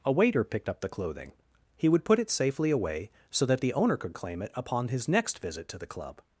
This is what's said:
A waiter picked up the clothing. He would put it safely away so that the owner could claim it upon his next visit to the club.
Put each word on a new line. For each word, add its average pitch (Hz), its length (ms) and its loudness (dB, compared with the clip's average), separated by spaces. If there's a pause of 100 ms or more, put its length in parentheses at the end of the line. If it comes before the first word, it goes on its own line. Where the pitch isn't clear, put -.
A 135 80 2
waiter 170 320 4
picked - 260 -4
up - 120 -6
the 95 80 -4
clothing. 71 440 -8 (440)
He 160 120 2
would 160 160 4
put 220 140 6
it 226 100 -4
safely 147 420 0
away 90 400 -2 (180)
so - 160 2
that 131 140 2
the 127 140 2
owner 185 240 2
could 85 160 -8
claim 87 280 -6
it 107 140 -6
upon 123 320 -2
his 123 200 -2
next 220 320 0
visit 82 300 -8
to - 80 -10
the 85 100 -10
club. 71 340 -12 (200)